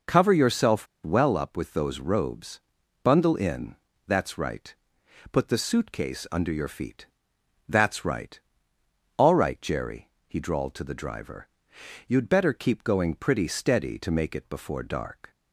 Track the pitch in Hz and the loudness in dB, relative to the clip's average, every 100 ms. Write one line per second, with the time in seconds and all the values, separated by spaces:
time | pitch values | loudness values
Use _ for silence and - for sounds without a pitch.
0 | - 170 190 180 127 - 120 107 - _ | 4 4 6 6 4 4 2 2 -2 _
1 | 80 101 143 87 69 - 82 - 73 64 | 0 2 2 0 -2 -6 -4 -2 -4 -4
2 | 69 104 67 57 - - _ _ _ _ | -2 -2 -2 -8 -16 -18 _ _ _ _
3 | 120 156 165 - 95 64 58 - _ _ | 4 6 4 2 -2 -4 -10 -14 _ _
4 | - 95 - - 67 55 - - _ _ | 0 0 0 -6 -6 -6 -16 -20 _ _
5 | _ - - 139 - 117 - 233 220 - | _ -20 -2 -2 0 -2 0 0 -2 -6
6 | 69 65 - 85 87 78 73 - 62 - | -6 -8 -6 -4 -2 -2 -6 -8 -12 -12
7 | - _ _ _ _ _ - 107 104 - | -20 _ _ _ _ _ 0 2 2 0
8 | 87 60 - - _ _ _ _ _ _ | -6 -6 -10 -18 _ _ _ _ _ _
9 | _ - 143 175 76 - - 71 60 55 | _ 2 4 4 2 -2 -4 -4 -4 -10
10 | _ _ _ 82 80 76 67 - 71 65 | _ _ _ -6 -2 -4 -4 -8 -10 -8
11 | 71 55 52 52 - _ _ - - - | -8 -10 -12 -16 -18 _ _ -20 -20 -20
12 | _ 127 117 190 185 120 - 107 - 98 | _ 0 4 2 2 0 0 0 0 2
13 | 85 78 - 113 78 - - 120 65 53 | 2 0 -2 0 -2 -2 0 0 -2 -8
14 | - 80 78 - _ 67 - 69 58 67 | -2 -2 -2 -6 _ -12 -8 -8 -6 -8
15 | 50 - - _ _ | -8 -16 -20 _ _